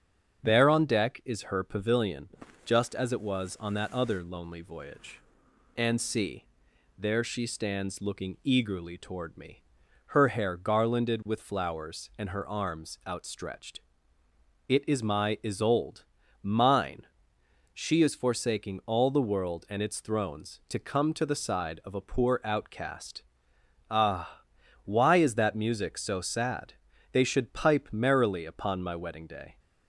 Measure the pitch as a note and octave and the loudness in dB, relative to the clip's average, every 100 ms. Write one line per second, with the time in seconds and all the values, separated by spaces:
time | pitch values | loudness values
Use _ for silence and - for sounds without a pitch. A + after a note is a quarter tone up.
0 | _ _ _ _ A2 A2 C#3+ D#3 D3+ A2 | _ _ _ _ 4 6 6 6 4 2
1 | A2+ - - A2 - F#2+ F#2 G#2 G2+ A#2+ | 2 -4 -8 -8 -4 -6 -4 -4 2 2
2 | G#2 C#2+ D2 - - - - A#2 A#2+ - | 2 -4 -12 -20 -20 -20 2 2 2 -4
3 | B2 A#2 G#2 F#2+ F#2+ - G#2+ G#2 G#2+ B2+ | -2 -2 -2 -4 -4 -6 -4 -2 -2 -2
4 | A#2+ F#2+ F2 F2+ F2 E2+ F2 D#2+ C#2+ - | 0 -2 -4 -10 -10 -12 -12 -12 -12 -16
5 | - - _ _ _ _ _ - A#2 A#2 | -20 -20 _ _ _ _ _ -2 0 0
6 | - A#2+ F2+ B1 _ _ _ _ _ - | -2 -2 -4 -6 _ _ _ _ _ -6
7 | G#2 A2+ A#2+ - A#2 - G#2 G2 G2 - | -2 0 -2 -4 -6 -4 -2 -2 -4 -4
8 | G2+ G2 F#2+ - C#3 B2+ G#2+ F#2 E2+ F2 | -6 -4 -6 -4 2 2 2 -6 -8 -14
9 | - F#2 E2 - - - _ _ _ _ | -10 -10 -10 -12 -20 -20 _ _ _ _
10 | _ D3 C3+ A#2+ G2 F2 G2 G#2+ A2+ A#2+ | _ 4 4 2 -2 -2 0 2 4 2
11 | A#2+ A2+ G#2 G#2+ - G2 F2+ D#2+ D#2 - | 0 -2 -2 -6 -4 -4 -2 -4 -8 -12
12 | - - G2 G2 - G#2 F#2+ D#2+ D#2+ - | -16 -10 -6 -6 -4 -4 -4 -6 -12 -14
13 | - F2+ - - E2 - - - _ _ | -10 -10 -10 -10 -10 -10 -16 -18 _ _
14 | _ _ _ _ _ _ - C3 D3 C3+ | _ _ _ _ _ _ 0 0 2 0
15 | A2 G#2 G#2 A2 A2 F#2+ A2 A#2 C#2+ - | 2 2 0 0 -4 0 4 4 2 -12
16 | _ _ _ _ G2 A2 B2+ C3+ C#2 - | _ _ _ _ -2 4 6 4 0 -10
17 | - _ _ _ _ _ _ - - E3 | -20 _ _ _ _ _ _ -12 0 4
18 | D3+ - B2+ A#2 B2 G#2+ - F#2+ - A2+ | 4 2 -2 0 -2 -2 -4 -10 -2 2
19 | C3 C#3+ A#2 G2 F2+ E2+ - G2+ G#2 - | 4 4 2 0 0 -4 -6 -4 -4 -4
20 | - A2 F#2+ D2 - - _ A#2 - C#3+ | -2 -2 -2 -6 -14 -20 _ -8 -2 0
21 | D3+ D#3 D3 D3 - F#2 E2 E2+ - G2 | 0 0 -2 -2 -2 -2 -2 -8 -8 -10
22 | - - B2 B2 G#2+ G#2+ - - E2 - | -4 0 2 2 0 -4 -4 -10 -10 -10
23 | - - _ _ _ _ _ _ _ A2 | -16 -18 _ _ _ _ _ _ _ 4
24 | G#2+ F#2 E2+ - _ _ _ _ - G#2+ | 4 2 -6 -16 _ _ _ _ 0 4
25 | C#3 F3 D3+ A2 G#2+ G#2+ A2 A2 F#2 - | 6 6 4 4 2 2 -2 -2 -4 -4
26 | - F#2+ - A#2 B2 - - _ _ _ | -4 -4 -4 -2 -2 -4 -10 _ _ _
27 | _ C3 B2+ C#3 A#2 - D#3+ D3 - G#2+ | _ 2 4 2 -2 0 4 4 0 -2
28 | B2+ C3+ A2+ F2+ D#2+ - G2+ F#2+ F2+ E2+ | 2 4 4 0 -6 -4 -2 -2 -2 -4
29 | E2+ D#2+ D#2+ C#2 D2+ _ _ _ | -6 -10 -14 -14 -14 _ _ _